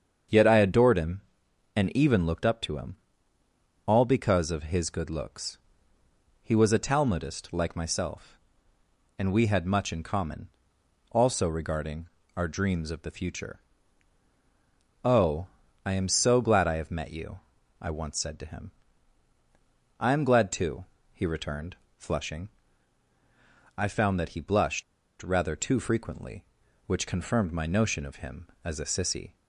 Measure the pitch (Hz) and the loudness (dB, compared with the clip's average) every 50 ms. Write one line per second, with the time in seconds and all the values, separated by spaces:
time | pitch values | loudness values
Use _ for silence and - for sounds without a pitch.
0 | _ _ _ _ _ _ 107 107 107 110 113 110 104 95 87 117 120 127 113 90 | _ _ _ _ _ _ 6 6 8 8 8 6 6 6 6 6 6 6 6 4
1 | 80 82 90 98 _ _ _ _ _ _ _ _ _ _ _ 107 98 92 - 127 | 0 -2 -6 -8 _ _ _ _ _ _ _ _ _ _ _ 0 0 0 2 2
2 | 151 147 120 95 85 82 82 - - 113 117 _ - - 76 69 - - 95 _ | 4 4 4 4 2 0 -2 0 0 -2 -2 _ -6 -8 -8 -8 -8 -12 -16 _
3 | _ _ _ _ _ _ _ _ _ _ _ _ _ _ _ _ _ - 107 117 | _ _ _ _ _ _ _ _ _ _ _ _ _ _ _ _ _ 2 4 4
4 | 127 120 135 120 - 113 98 90 85 76 85 76 76 76 87 90 80 - - - | 4 4 2 2 4 2 2 2 2 0 -4 -6 -4 -2 -2 -2 -2 -2 -6 -8
5 | 80 73 80 76 57 - _ - - - - _ _ _ _ _ _ _ _ _ | -6 -6 -6 -6 -8 -8 _ -12 -12 -12 -12 _ _ _ _ _ _ _ _ _
6 | _ _ _ _ _ _ _ _ _ - 113 110 110 101 113 104 - - 135 151 | _ _ _ _ _ _ _ _ _ 0 4 4 6 6 4 2 2 0 0 2
7 | 147 127 92 80 73 69 - - - - - 87 85 82 - 90 82 78 - - | 2 2 0 0 -2 -8 -10 -12 -14 -8 -2 -2 -2 -2 -2 -6 -4 -4 -2 -4
8 | 90 76 - - - - - _ _ _ _ _ _ _ _ _ _ _ _ _ | -4 -4 -6 -10 -18 -20 -20 _ _ _ _ _ _ _ _ _ _ _ _ _
9 | _ _ _ - 98 95 92 110 117 107 107 92 82 92 101 101 92 - 87 82 | _ _ _ -4 -2 2 2 2 4 4 2 0 2 2 0 0 0 -2 -8 -8
10 | 82 - - 101 90 76 69 - 87 - _ _ _ _ _ _ _ _ _ _ | -6 -4 -4 -4 -4 -4 -8 -10 -14 -18 _ _ _ _ _ _ _ _ _ _
11 | _ _ - 117 120 131 - - 98 85 80 80 80 85 80 76 76 76 76 80 | _ _ 2 2 2 2 2 0 -2 0 0 -2 -4 -2 -4 -4 -4 -6 -8 -10
12 | 82 - _ _ _ _ _ 90 90 82 76 - 98 98 92 82 80 78 82 76 | -12 -14 _ _ _ _ _ -4 -4 -4 -2 0 0 2 2 0 -2 -4 -8 -8
13 | - 80 - - 90 87 - - - - - _ _ _ _ _ _ _ _ _ | -8 -12 -8 -6 -6 -6 -6 -8 -12 -12 -14 _ _ _ _ _ _ _ _ _
14 | _ _ _ _ _ _ _ _ _ _ _ _ _ _ _ _ _ _ _ _ | _ _ _ _ _ _ _ _ _ _ _ _ _ _ _ _ _ _ _ _
15 | - 123 127 113 92 80 73 82 92 - _ _ _ _ _ _ _ 98 95 95 | 0 4 4 6 4 4 2 -2 -6 -10 _ _ _ _ _ _ _ -2 -2 0
16 | 95 92 - - - 123 123 127 113 110 107 98 87 82 80 80 80 - 90 82 | 0 0 0 2 4 4 4 4 4 4 4 4 4 2 0 -2 -4 -4 -6 -6
17 | 71 62 82 80 - - - 92 _ _ _ _ _ _ _ _ - 87 80 76 | -6 -8 -8 -10 -10 -10 -12 -16 _ _ _ _ _ _ _ _ -8 -8 -6 -6
18 | 80 76 - - - 82 78 73 - 78 - - - 95 _ _ _ _ _ _ | -8 -6 -6 -6 -8 -8 -8 -10 -12 -12 -12 -14 -14 -16 _ _ _ _ _ _
19 | _ _ _ _ _ _ _ _ _ _ _ _ _ _ _ _ _ _ _ _ | _ _ _ _ _ _ _ _ _ _ _ _ _ _ _ _ _ _ _ _
20 | 110 120 139 151 151 127 123 117 107 90 - - 95 78 62 - 92 _ _ _ | 0 0 2 2 4 4 4 4 4 2 0 -2 -2 -2 -2 -6 -14 _ _ _
21 | _ _ _ _ 98 85 80 76 - - 73 73 78 90 - _ _ _ _ _ | _ _ _ _ -2 -2 -2 -4 -6 -8 -8 -8 -8 -12 -14 _ _ _ _ _
22 | - - 85 76 - - - 80 92 107 _ _ _ _ _ _ _ _ _ _ | -6 -4 -4 -4 -4 -8 -10 -10 -10 -12 _ _ _ _ _ _ _ _ _ _
23 | _ _ _ _ _ _ _ _ _ _ _ _ _ _ _ - 101 101 - - | _ _ _ _ _ _ _ _ _ _ _ _ _ _ _ -4 -4 -2 0 2
24 | 110 101 95 90 82 - - 82 71 - 98 104 87 71 - - - _ _ _ | 2 2 2 0 -2 -4 -6 -12 -4 0 2 2 2 2 -2 -8 -10 _ _ _
25 | _ _ _ - - 85 92 90 85 82 76 - - - 135 120 - - 113 - | _ _ _ -14 -4 0 0 0 0 -2 -4 -6 -2 -2 -2 -2 0 0 -2 -2
26 | - - 71 - - - - - _ _ _ _ _ _ _ _ _ - 92 90 | -2 -8 -12 -12 -12 -14 -14 -16 _ _ _ _ _ _ _ _ _ -4 -4 -4
27 | - - - 90 - - - 117 104 85 85 82 78 80 87 107 113 98 - 82 | -2 -4 -4 -6 -2 0 0 0 0 0 -2 -4 -2 0 2 0 0 0 -2 -6
28 | 73 69 - - - 67 62 78 85 _ _ _ _ 87 76 80 73 - - - | -8 -10 -10 -12 -12 -12 -12 -14 -16 _ _ _ _ -8 -6 -6 -6 -6 -4 -4
29 | 90 - - - - - _ _ _ | -4 -4 -6 -8 -10 -14 _ _ _